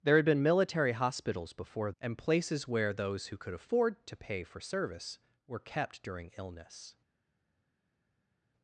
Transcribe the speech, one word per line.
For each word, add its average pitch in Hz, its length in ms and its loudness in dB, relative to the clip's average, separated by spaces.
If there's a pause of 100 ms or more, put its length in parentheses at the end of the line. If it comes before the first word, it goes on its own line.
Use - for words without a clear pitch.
There 147 120 8
had 156 100 8
been 147 160 6
military 160 520 4
hospitals 113 600 -2
before 104 480 -6
and 117 160 -4
places 160 500 0
where 110 240 2
those 98 360 -4
who 104 100 -10
could - 160 -8
afford 233 540 0
to 113 100 -12
pay 95 260 -6
for - 180 -12
service 135 600 -8 (260)
were 120 140 -10
kept - 420 -8
during 87 340 -10
illness. 90 600 -14 (1700)